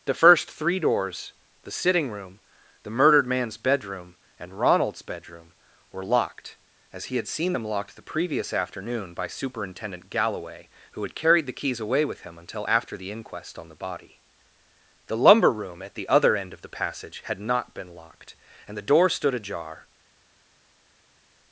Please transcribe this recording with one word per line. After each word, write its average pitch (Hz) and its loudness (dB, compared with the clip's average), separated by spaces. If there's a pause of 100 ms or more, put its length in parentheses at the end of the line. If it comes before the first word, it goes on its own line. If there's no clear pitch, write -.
The 135 0
first 170 8
three 175 -2
doors 107 0 (300)
the - -12
sitting 170 0
room, 98 -10 (440)
the 107 -8
murdered 139 6
man's 123 -2
bedroom, 98 -2 (220)
and 90 -12
Ronald's 131 2
bedroom 85 -12 (400)
were 95 -6
locked, 110 -2 (340)
as 95 -10
he 127 -2
had 110 -4
seen 175 -2
them 120 -2
locked 104 -4
the - -20
previous 156 -4
afternoon 98 -4
by 90 -4
Superintendent 101 -8
Galloway, 87 -4 (220)
who 107 -8
had 98 -4
carried 160 2
the 127 -6
keys 127 -4
away 123 0
with 117 -6
him 85 -14
until 95 -8
after 113 0
the 92 -8
inquest 104 -10
on 82 -12
the 80 -18
body. 87 -10 (880)
The 110 -4
lumber 160 8
room 92 -8
at 98 -12
the 101 -8
other 131 6
end 95 -6
of 92 -16
the - -14
passage - -8
had 98 -4
not 120 -4
been 90 -12
locked, 82 -20 (320)
and 107 -8
the 104 -8
door 170 6
stood 135 0
ajar. 87 -8 (1600)